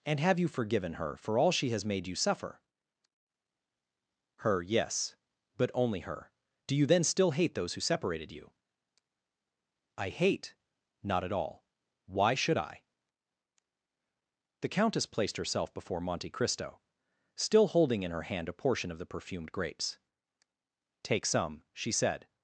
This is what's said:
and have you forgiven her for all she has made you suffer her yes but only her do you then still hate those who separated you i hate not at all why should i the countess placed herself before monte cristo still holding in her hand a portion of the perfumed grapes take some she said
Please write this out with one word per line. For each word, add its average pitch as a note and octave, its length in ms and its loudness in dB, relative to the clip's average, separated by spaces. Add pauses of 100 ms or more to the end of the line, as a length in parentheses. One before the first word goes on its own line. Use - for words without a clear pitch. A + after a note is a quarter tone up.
and D3+ 140 0
have F3 200 4
you F3 80 4
forgiven G#2 460 0
her D2+ 220 -4
for A2 220 0
all D#3 140 4
she D3 180 0
has G#2+ 160 -2
made G2 220 -2
you F2+ 80 -6
suffer - 460 -4 (1800)
her F#2+ 240 2
yes G2 520 -2 (420)
but B2 160 2
only A#2 280 0
her - 300 -10 (340)
do C3+ 100 -2
you C#3+ 120 4
then E3+ 160 6
still F#3 280 2
hate D3+ 220 0
those F2+ 220 -4
who F#2+ 60 -8
separated E2 500 -4
you D2 200 -16 (1500)
i G2 120 -4
hate - 460 -2 (480)
not F#2+ 200 2
at F#2 80 -4
all F#2 320 -4 (440)
why G2 260 4
should D#3 240 2
i D2+ 280 -4 (1800)
the B2+ 80 -2
countess G3 360 2
placed - 300 -2
herself F2 380 -2
before F2+ 260 -6
monte F2 300 -4
cristo - 500 -2 (560)
still G#3+ 320 6
holding B2 340 4
in F2 100 -2
her E2 120 -2
hand E2+ 240 -4
a F2 60 -8
portion A2 360 0
of D#2+ 80 -8
the F2 80 -8
perfumed E2+ 460 -8
grapes - 460 -4 (1040)
take - 240 -2
some D#2 380 -2 (100)
she - 180 -6
said F2+ 380 -2 (140)